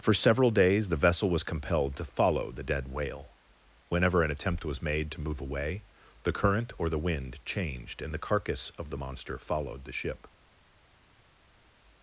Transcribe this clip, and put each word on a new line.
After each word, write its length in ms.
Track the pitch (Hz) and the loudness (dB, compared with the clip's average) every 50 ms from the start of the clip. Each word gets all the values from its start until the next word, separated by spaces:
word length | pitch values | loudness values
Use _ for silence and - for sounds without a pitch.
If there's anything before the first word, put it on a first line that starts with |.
For 140 | - 117 104 | 4 4 4
several 340 | - - 123 113 127 131 120 | 6 6 6 6 6 4 4
days 400 | 110 104 92 92 98 107 107 92 | 6 6 6 6 6 4 2 0
the 60 | 85 | 0
vessel 340 | 73 87 87 87 - - 95 | 4 4 4 4 4 2 2
was 140 | 87 80 - | 2 2 2
compelled 520 | - 87 78 - - 87 78 69 67 67 | 0 -2 -4 -2 0 0 0 0 0 -2
to 100 | - 82 | -6 -8
follow 460 | - - - 110 92 78 67 53 53 | -6 0 2 4 4 4 2 -2 -4
the 120 | 62 69 71 | -8 -8 -4
dead 240 | - - 71 65 | -2 -2 -2 -2
whale. 500 | 65 65 71 73 65 69 71 71 - - _ _ _ _ _ _ _ _ _ _ _ | -6 -6 -4 -4 -4 -6 -10 -14 -16 -20 _ _ _ _ _ _ _ _ _ _ _
Whenever 340 | 85 87 90 90 87 87 82 | 0 2 2 4 4 4 2
an 80 | 76 | 2
attempt 340 | 73 - - 95 85 - - | 0 -2 -2 -2 -2 -2 -2
was 160 | 80 69 - | -4 -4 -2
made 300 | - 78 76 78 78 76 | -2 -2 -2 -2 -2 -4
to 100 | - - | -6 -6
move 180 | 73 78 78 71 | -4 -4 -4 -4
away, 440 | 67 67 69 69 71 78 92 107 - - _ _ - - - - _ | -6 -6 -4 -4 -4 -4 -6 -6 -10 -16 _ _ -20 -20 -20 -4 _
the 100 | 87 92 | -2 0
current 400 | - - 101 98 110 120 123 - - | 2 2 2 2 2 -2 -4 -6 -4
or 100 | 85 80 | -2 -2
the 80 | 80 | 0
wind 420 | 76 80 90 80 71 65 64 65 - _ | 0 0 0 -2 -2 -4 -8 -12 -10 _
changed 560 | - - 104 92 76 65 62 55 - - - | -6 -4 -4 -4 -4 -6 -8 -10 -12 -10 -10
and 100 | - 78 | -8 -8
the 140 | 80 80 - | -8 -8 -2
carcass 460 | - 107 101 - - 69 62 - - - - | 0 0 0 0 -2 -4 -2 -4 -6 -6 -10
of 100 | 85 73 | -10 -8
the 80 | 71 | -8
monster 420 | 65 67 65 67 64 - - 64 | -8 -6 -8 -8 -10 -8 -10 -10
followed 460 | - - - 85 78 73 62 58 64 65 | -10 -4 -4 -2 -2 -2 -4 -8 -10 -12
the 80 | 67 | -10
ship. 340 | - - - 78 69 - - - _ _ _ _ _ _ _ _ _ _ _ _ _ _ _ _ _ _ _ _ _ _ _ _ _ _ _ _ _ _ _ - _ _ | -8 -6 -6 -6 -8 -8 -14 -20 _ _ _ _ _ _ _ _ _ _ _ _ _ _ _ _ _ _ _ _ _ _ _ _ _ _ _ _ _ _ _ -20 _ _